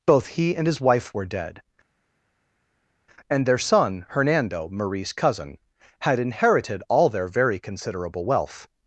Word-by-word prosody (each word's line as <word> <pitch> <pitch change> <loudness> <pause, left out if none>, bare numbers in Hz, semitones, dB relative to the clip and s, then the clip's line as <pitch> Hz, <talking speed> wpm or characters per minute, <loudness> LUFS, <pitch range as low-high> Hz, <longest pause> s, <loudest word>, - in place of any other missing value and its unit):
Both 130 - +6
he 170 +1 -1
and 160 - -2
his 160 -5 0
wife 125 -2 +2
were 100 -2 -5
dead, - - -8 1.7
and 135 -2 +1
their 125 -1 +4
son, 95 - +2
Hernando, 140 - 0
Marie's 95 -1 -5
cousin, 70 0 -2 0.4
had 130 -2 +1
inherited 125 -2 +1
all - - +5
their 90 - -4
very 120 -1 +1
considerable 90 -3 -8
wealth. - - -2
120 Hz, 135 wpm, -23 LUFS, 95-140 Hz, 1.7 s, Both